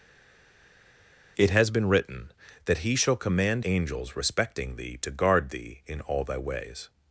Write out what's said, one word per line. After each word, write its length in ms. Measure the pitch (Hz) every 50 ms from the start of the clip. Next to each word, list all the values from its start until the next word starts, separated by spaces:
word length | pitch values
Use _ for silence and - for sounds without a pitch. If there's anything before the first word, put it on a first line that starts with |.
| _ _ _ _ _ _ _ _ _ _ _ _ _ _ _ _ _ _ _ _ _ _ _ _ _ - _
It 140 | - 101 92
has 200 | 95 107 113 110
been 200 | 110 117 107 98
written 420 | 98 92 - - 67 62 60 - - _ - - - - _
That 140 | - 85 78
He 180 | 80 113 127
shall 200 | 131 - - 127
command 500 | - - 104 90 90 95 104 113 123 117
Angels 520 | 90 95 90 82 73 - 62 62 62 -
respecting 600 | - 71 - - - 113 - _ - 65 64 64
Thee 200 | 58 62 62 60
to 120 | 60 - -
guard 400 | 67 67 92 95 95 87 73 65
Thee 320 | 65 62 58 58 58 - _
in 140 | - 78 73
all 240 | - - 73 69 67
Thy 140 | 67 67
ways. 500 | 65 67 69 65 60 52 53 62 - - - _ _ _ _